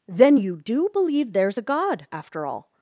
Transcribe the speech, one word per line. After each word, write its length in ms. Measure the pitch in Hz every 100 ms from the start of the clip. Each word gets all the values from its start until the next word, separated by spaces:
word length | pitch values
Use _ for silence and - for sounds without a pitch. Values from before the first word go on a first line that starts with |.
| -
Then 280 | 175 277
you 220 | 285 190 170
do 320 | 175 247 381
believe 400 | 392 359 285 254
there's 260 | 190 190 202
a 40 |
God, 440 | 220 285 392 214 147
after 340 | 160 - 160 147
all 240 | 113 _ _